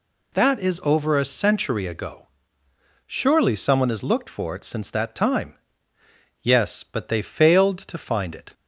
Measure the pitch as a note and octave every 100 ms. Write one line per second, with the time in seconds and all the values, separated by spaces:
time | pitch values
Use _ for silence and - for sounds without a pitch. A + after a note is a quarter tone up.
0 | _ _ _ F3+ B3+ A#3+ F#3 E3+ D3 D#3
1 | D3 C#3+ C#3 - G3+ G#3+ - A2 F#2 E2+
2 | E2+ - _ _ _ _ _ _ _ _
3 | _ - C4 D#4+ F#3+ G#2+ - C3+ B2+ A2
4 | C3+ B3+ - - E2+ F2 - A2+ G#2 A2
5 | A2+ - A3+ B3+ D2+ - _ _ _ _
6 | _ _ _ _ A#2+ B2 G2+ - - A2+
7 | - A2 - - D#3+ F3+ G3 F#3 - -
8 | - A2 F#2 - - -